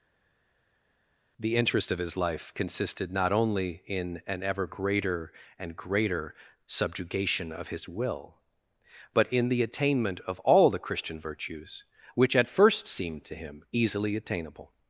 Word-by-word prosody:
The 110 +1 -1
interest 120 -1 +3
of 90 - 0
his 90 -1 -4
life 85 -4 -3
consisted 90 - -1
not 95 -1 +1
only 100 -5 0
in 90 -3 -5
an 95 -1 -5
ever 95 -1 -2
greater 95 -2 -2 0.3
and 85 -1 -9
greater 100 0 -1 0.3
subjugation 90 -2 -1
of - - -9
his - - -6
will, - - -5 0.8
but - - +4
in 125 0 +2
the 125 -1 +2
attainment 120 -7 0
of 95 -1 -7
all - - +8
the - - -4
Christian 80 -1 -5
virtues, 80 0 -9 0.3
which 130 +1 +4
at 120 -1 +6
first 205 - +6
seemed 80 -5 -1
to - - -7
him 80 -2 -13
easily 105 -3 +1
attainable. 80 -8 -6
95 Hz, 140 wpm, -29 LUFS, 85-110 Hz, 0.8 s, all